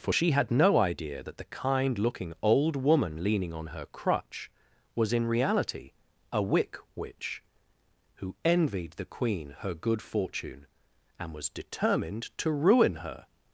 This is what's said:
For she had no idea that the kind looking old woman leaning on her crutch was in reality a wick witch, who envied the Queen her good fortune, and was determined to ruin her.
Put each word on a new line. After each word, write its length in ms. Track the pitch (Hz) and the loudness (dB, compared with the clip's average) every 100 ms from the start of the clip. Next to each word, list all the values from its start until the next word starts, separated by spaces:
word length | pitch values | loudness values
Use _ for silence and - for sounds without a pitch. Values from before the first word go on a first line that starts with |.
For 140 | - | 0
she 180 | - 170 | 0 2
had 180 | 139 135 | 2 2
no 280 | 123 185 151 | 4 6 6
idea 440 | 92 87 76 69 | 2 0 -6 -6
that 120 | 69 - | -10 -12
the 80 | |
kind 560 | - - 131 131 135 101 | -14 -4 0 0 0 2
looking 340 | 113 - 85 80 | 0 -2 -8 0
old 360 | 104 123 156 143 | 4 4 4 2
woman 440 | 131 160 87 78 | 4 4 2 -2
leaning 300 | 95 107 90 | 0 0 -2
on 160 | 80 80 | -6 -6
her 180 | 80 73 | -8 -10
crutch 640 | - 185 143 _ - - _ _ _ _ - | -4 0 0 _ -14 -14 _ _ _ _ -2
was 160 | 110 | 2
in 140 | 117 117 | 2 2
reality 640 | 117 143 214 - 76 65 _ _ _ _ | 0 2 0 -2 -8 -14 _ _ _ _
a 100 | 113 | -2
wick 360 | 101 165 - - - - | 2 2 0 -6 -12 -8
witch, 480 | 73 - - - _ _ _ _ _ _ _ _ | -8 -8 -10 -10 _ _ _ _ _ _ _ _
who 220 | 92 - 165 | -8 -2 2
envied 480 | 175 151 95 85 | 4 2 0 -4
the 100 | - | -8
Queen 520 | 95 - 120 95 73 - | -10 -4 -2 -2 -4 -6
her 140 | 101 | -6
good 280 | 82 117 113 | -2 0 -2
fortune, 680 | - 107 92 - 78 67 71 _ _ _ _ _ | -2 -4 -2 -6 -8 -12 -18 _ _ _ _ _
and 140 | 85 | -6
was 160 | 76 - | -4 -8
determined 800 | - - - 220 180 82 107 - - | -8 -10 -2 0 0 -2 -6 -10 -6
to 120 | 160 | -2
ruin 460 | 147 165 254 143 78 | 2 4 6 4 2
her. 300 | 82 64 - _ _ | -8 -10 -16 _ _